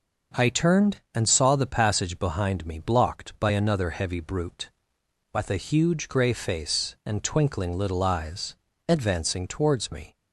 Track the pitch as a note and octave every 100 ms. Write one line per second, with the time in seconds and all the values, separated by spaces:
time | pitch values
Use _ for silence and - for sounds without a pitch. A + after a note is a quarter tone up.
0 | _ _ _ - B2 - E3 F#3 G#3 -
1 | _ A#2 A2 - C3 C#3 C3 - A2 -
2 | F#2 F2 F#2 D#2+ G2 F#2 D#2+ D#2+ F#2+ A#2
3 | G#2+ - - - G#2+ G2+ G#2 G2 F2 -
4 | F#2+ F2 D#2+ F#2 F2 - - _ _ _
5 | _ _ _ A2 - - - D3+ E3+ E3
6 | - C3 B2 A2+ - E2+ D#2 - - -
7 | - G#2 - D#3 C#3+ - F2+ F2 G2+ F#2
8 | F#2 F2 D#2 F#2 - - _ _ - E3+
9 | G#2+ F2 D#2+ - F#2 - D3+ C3 - D2+
10 | D2+ _ _